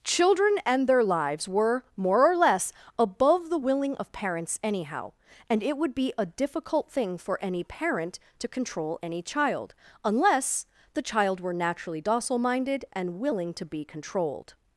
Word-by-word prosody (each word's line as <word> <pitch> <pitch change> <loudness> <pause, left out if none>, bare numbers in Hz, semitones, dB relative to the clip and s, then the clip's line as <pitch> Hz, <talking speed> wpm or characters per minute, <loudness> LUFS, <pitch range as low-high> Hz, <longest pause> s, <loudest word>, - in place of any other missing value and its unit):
Children 395 +4 +5
and 255 +2 +3
their 255 -2 +6
lives 160 -4 0
were 220 +6 +2
more 200 +9 +6
or 360 - +3
less 330 - +4 0.2
above 270 - +3
the 340 - +1
willing 275 0 0
of 210 - -8
parents, 170 -4 -3
anyhow, 175 -10 -4 0.4
and 220 -2 +2
it 290 +6 -1
would 315 -3 -1
be 260 -2 -1
a 220 - +1
difficult 280 - -3
thing 195 -10 -2
for 185 +2 -4
any 180 -3 -3
parent 185 - -3 0.2
to 240 - -5
control 170 -12 -5
any 170 0 -6
child, 290 +10 -1 0.3
unless 265 - +3 0.3
the 300 - -2
child 200 -7 +1
were 180 0 -4
naturally 170 -1 -3
docile 235 +7 0
minded 255 +2 0
and 180 -2 -5
willing 195 -10 -2
to 185 - -9
be 155 -1 -8
controlled. 155 +1 -6
220 Hz, 165 wpm, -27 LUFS, 175-275 Hz, 0.4 s, their